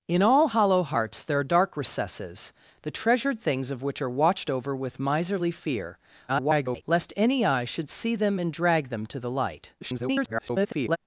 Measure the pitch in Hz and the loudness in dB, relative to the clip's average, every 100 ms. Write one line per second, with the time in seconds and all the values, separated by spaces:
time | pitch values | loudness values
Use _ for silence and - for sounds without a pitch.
0 | - 175 202 269 302 220 202 185 151 135 | 0 2 6 6 4 4 4 4 2 0
1 | 110 - - 143 139 170 190 - 135 - | -2 -6 -2 0 4 4 4 -2 -4 -4
2 | 101 - 92 87 - _ - _ 156 - | -4 -6 -10 -10 -16 _ -20 _ -8 -2
3 | 220 240 277 233 - 131 127 127 139 - | 2 2 2 0 0 0 -2 -4 -4 -2
4 | 131 123 160 190 - 131 131 135 131 - | -4 2 2 2 -2 -2 -2 -4 -6 -4
5 | 139 151 175 196 170 170 160 117 85 85 | -2 0 0 -2 -2 -2 -4 -4 -4 -12
6 | _ - - - 135 151 127 120 - 170 | _ -20 -4 -2 2 2 0 -6 0 0
7 | - - 226 269 185 131 123 - 151 - | 0 0 2 2 2 2 -2 -6 -8 -4
8 | 233 226 208 196 175 156 175 165 131 117 | -4 0 0 2 -2 0 2 2 0 -6
9 | 110 135 120 131 110 78 - _ - 123 | -6 -6 -4 -2 -2 -4 -18 _ -8 -4
10 | 247 269 269 - - - - 156 131 165 | -2 -2 -2 -4 -2 -2 0 -2 -2 -2